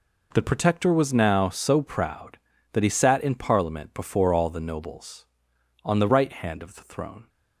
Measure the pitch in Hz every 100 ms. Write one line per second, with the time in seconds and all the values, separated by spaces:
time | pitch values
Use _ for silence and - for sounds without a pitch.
0 | _ _ _ 110 - 127 170 170 180 165
1 | 139 127 107 98 95 - - 147 139 -
2 | 80 76 - - _ _ _ 113 101 -
3 | 131 135 143 127 - 107 82 78 - -
4 | - 104 92 85 82 82 80 78 80 -
5 | - - _ _ _ _ _ _ 107 104
6 | 104 131 135 - 90 78 85 - - -
7 | 78 107 117 _ _ _